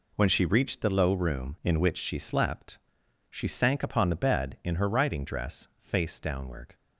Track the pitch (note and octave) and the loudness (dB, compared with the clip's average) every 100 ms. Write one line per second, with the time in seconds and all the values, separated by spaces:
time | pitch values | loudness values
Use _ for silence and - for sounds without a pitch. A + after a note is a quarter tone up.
0 | _ - G2+ - F2 A2 C#3 - G#2 F#2+ | _ 0 2 4 4 4 2 -2 0 4
1 | F#2 F#2+ F2 C2+ C2 D2 F2+ D#2+ F2 - | 4 4 0 0 -4 -4 0 2 2 0
2 | - D2 - C#3 E2 - - - _ _ | -4 -4 -2 -2 -2 -4 -12 -20 _ _
3 | _ _ _ - G#2 - B2 C#3 - A#2+ | _ _ _ -6 -4 0 0 0 -2 2
4 | F2+ E2+ C3+ D#2+ C#2 - F2 E2+ G2+ A2+ | 2 2 0 0 -2 -6 -4 0 0 0
5 | C#3+ D#2 C2+ C2 A#1+ - - _ - F#2+ | -2 -2 -4 -6 -6 -10 -16 _ -2 -2
6 | E2 - D#2+ C2+ C2 A1+ A#1+ - _ | -2 -4 -4 -4 -6 -10 -14 -20 _